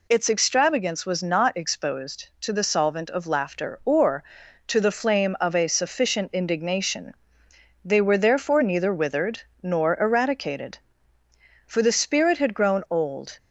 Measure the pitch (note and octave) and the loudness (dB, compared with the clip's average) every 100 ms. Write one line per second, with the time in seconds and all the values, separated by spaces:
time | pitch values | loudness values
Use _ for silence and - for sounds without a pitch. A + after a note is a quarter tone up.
0 | _ A#3 - G#3+ - B3+ D4+ D4 F#3 E3 | _ 0 2 0 2 4 4 2 -2 -6
1 | F#3+ F3 F3 F#3 B3 - D#3+ - D3 C3+ | -4 -4 0 2 2 0 -6 -4 -4 -4
2 | C3+ - - _ - G#3 G3 E3+ D#3 D#3 | -8 -14 -18 _ -4 -2 0 2 0 0
3 | E3 F3+ E3 D3 C#3+ - - - - D#4 | -6 -6 -2 -2 -2 -8 -10 -6 2 4
4 | G3+ C#3 - - - _ - A3 G3+ - | 4 2 -10 -20 -20 _ -2 0 0 0
5 | A3+ G3+ G3 F#3+ F3 E3+ E3 - F3 - | 0 2 0 0 0 0 0 -2 -4 -2
6 | B3 A3 F#3+ F#3 F3 E3 E3+ F#3+ F#3+ - | 0 0 -2 -4 -2 -2 -2 -2 -2 -6
7 | - - _ _ _ - _ _ F3+ G#3 | -12 -20 _ _ _ -20 _ _ 0 2
8 | G3+ G3+ G#3+ C4+ - D4 A3+ F3 F#3 F3 | 4 4 4 2 2 2 4 2 0 0
9 | D3 C#3+ F#3+ A3+ - _ F3+ F3 D#3+ F3 | 0 0 -4 -6 -18 _ -4 0 0 2
10 | G#3+ A#3 C4 C4+ D#3 C#3 B2+ - _ _ | 2 2 0 -2 -6 -8 -12 -16 _ _
11 | _ _ _ _ _ _ _ A3+ A3+ A3 | _ _ _ _ _ _ _ 2 2 2
12 | - D4 E4 E4+ C#4 G#3 G3+ G3 - E3+ | 0 2 2 2 0 2 0 0 -2 -2
13 | D3+ C3+ C#3 - _ | -2 -6 -12 -18 _